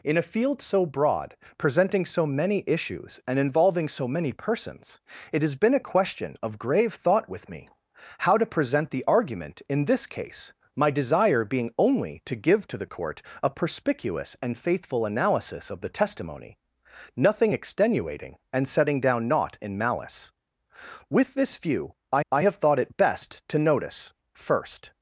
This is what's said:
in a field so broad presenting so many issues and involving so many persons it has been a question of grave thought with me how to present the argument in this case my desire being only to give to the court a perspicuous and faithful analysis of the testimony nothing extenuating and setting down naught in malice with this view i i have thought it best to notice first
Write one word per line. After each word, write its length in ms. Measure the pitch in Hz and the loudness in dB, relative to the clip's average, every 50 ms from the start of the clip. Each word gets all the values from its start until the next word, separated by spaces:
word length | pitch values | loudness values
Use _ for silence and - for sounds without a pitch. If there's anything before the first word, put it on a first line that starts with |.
| _ | _
in 140 | 135 156 | 2 0
a 100 | 170 165 | 0 0
field 360 | - - 220 240 277 285 - - | 0 -2 0 0 0 0 -2 -4
so 240 | - - 196 180 | 0 2 2 2
broad 500 | 156 131 135 147 143 104 80 71 - - _ - - _ - | 0 0 0 2 2 2 0 -4 -8 -14 _ -20 -20 _ 0
presenting 460 | - 151 120 160 190 185 208 196 175 | 0 2 4 4 2 4 2 0 0
so 200 | - - 180 160 | 0 0 0 0
many 380 | 147 135 139 160 196 208 190 - | 0 0 0 0 0 0 -2 0
issues 540 | - 151 160 - - 92 - - - - - _ | 0 0 0 0 -6 -8 -10 -10 -14 -18 -12 _
and 100 | - 127 | -2 0
involving 500 | 135 139 143 131 160 170 196 170 175 160 | 2 0 2 4 4 4 4 4 2 -4
so 200 | 143 - - 139 | -4 -4 -4 -4
many 240 | 120 131 175 170 135 | -2 -2 -2 -2 -4
persons 680 | 110 - - - 233 - - - 67 - - - - _ _ _ - - - - | -6 -6 -2 -2 -2 -2 -4 -10 -12 -14 -18 -20 -20 _ _ _ -20 -20 -10 -4
it 120 | - 151 151 | 0 0 0
has 120 | 156 139 | 0 2
been 200 | 135 208 233 277 | 2 4 4 4
a 140 | 262 - - | 2 0 2
question 480 | - 185 190 - - - 101 76 67 - | 2 2 2 2 -4 -8 -8 -8 -8 -6
of 160 | - 110 110 | -8 -8 -6
grave 340 | 107 - 117 147 196 240 220 | -6 -4 0 2 2 2 0
thought 380 | - - - 175 190 220 - - | -4 -2 2 2 2 2 0 -4
with 180 | 92 87 - - | -12 -12 -12 -14
me 200 | 87 73 - - _ _ _ _ _ - - - - | -16 -16 -16 -20 _ _ _ _ _ -20 -20 -20 -10
how 180 | - - 165 196 | -2 2 2 4
to 160 | 226 226 226 - | 4 2 0 0
present 360 | 165 147 117 131 147 160 - | -2 0 2 2 0 0 0
the 140 | - 131 - | -6 -2 2
argument 540 | - 165 226 233 143 113 90 78 71 - - - - | 4 2 2 2 0 -6 -8 -8 -10 -14 -18 -6 -2
in 160 | 139 143 147 | 0 0 2
this 220 | 165 262 - - | 2 2 0 0
case 460 | - - 117 78 - - - - - _ _ _ _ _ | -6 -8 -8 -8 -8 -10 -16 -16 -16 _ _ _ _ _
my 140 | 127 147 151 | 2 2 2
desire 560 | 139 147 135 117 151 180 220 208 143 117 113 | 2 0 0 2 2 4 4 4 4 2 2
being 260 | 104 - 127 117 113 _ | 0 -2 -2 -2 -2 _
only 460 | - 180 254 285 202 110 78 73 - _ | 2 4 4 4 2 -2 -4 -8 -12 _
to 100 | - 135 | -8 -8
give 300 | 110 104 156 190 220 - | 0 4 4 4 4 2
to 100 | - - | -8 -8
the 120 | 101 98 - | -8 -8 -10
court 320 | - - 87 76 73 - - - - - - | -6 -6 -6 -6 -6 -10 -14 -20 -8 -2 -2
a 60 | 139 | -2
perspicuous 840 | - - 175 160 - - _ 277 285 - - 110 85 73 69 - - _ | 0 0 -4 -4 -4 -2 _ -2 -2 -2 -4 -4 -4 -4 -6 -8 -10 _
and 160 | - 123 117 | -6 -6 -6
faithful 480 | - - 175 175 180 - - 135 120 113 | -4 -2 -2 -2 -2 -2 -4 -2 -2 -2
analysis 640 | 104 104 120 165 208 175 113 - - - 76 - - | 0 0 0 0 2 0 0 -2 -6 -10 -10 -10 -10
of 120 | 101 87 | -10 -8
the 80 | - 90 | -8 -10
testimony 680 | - - 98 - - - 90 82 73 65 57 57 - _ _ _ _ _ _ _ - - - - _ | -2 -2 -2 -2 -2 -10 -10 -10 -10 -12 -14 -18 -20 _ _ _ _ _ _ _ -20 -20 -20 -12 _
nothing 380 | 120 135 196 214 - 226 214 | 2 2 2 4 4 2 2
extenuating 840 | 135 120 - - - - 196 240 220 127 87 78 73 76 - - 73 _ _ _ - | 2 -2 -4 -8 0 2 2 2 2 0 -2 -4 -8 -8 -12 -16 -18 _ _ _ -2
and 160 | 131 135 - | -2 0 2
setting 320 | - 160 151 147 147 135 | 2 2 2 2 2 2
down 260 | 120 131 123 120 113 | 2 2 2 2 0
naught 300 | 117 151 143 90 - - _ | 0 0 0 0 -2 -6 _
in 180 | - 104 98 | -8 -6 -4
malice 540 | 98 110 120 110 73 - - - - - - _ _ _ _ _ _ _ _ _ - - - - - - _ | -2 0 0 0 -2 -6 -10 -14 -16 -16 -18 _ _ _ _ _ _ _ _ _ -20 -20 -18 -20 -20 -10 _
with 240 | 139 233 269 - - | 2 2 2 2 2
this 240 | 269 269 - - | -2 0 0 -2
view 380 | - - 170 131 90 73 - - _ _ _ | -6 -2 -2 0 0 -2 -6 -12 _ _ _
i 140 | - 139 151 _ | 0 0 2 _
i 140 | - 139 | 2 4
have 140 | 165 202 - | 4 2 2
thought 240 | - - 151 147 127 | 4 2 4 4 4
it 180 | 123 - - - | 0 -2 2 2
best 500 | 196 143 - - - - - - _ - | 2 2 2 -4 -8 -14 -16 -20 _ -2
to 100 | - 151 | 0 2
notice 540 | 151 160 147 113 80 73 - - - - _ _ _ _ _ | 4 4 2 2 0 -4 -8 -10 -10 -12 _ _ _ _ _
first 580 | - - - 151 - - - - - - - _ _ | -16 0 0 0 0 0 -6 -12 -12 -14 -18 _ _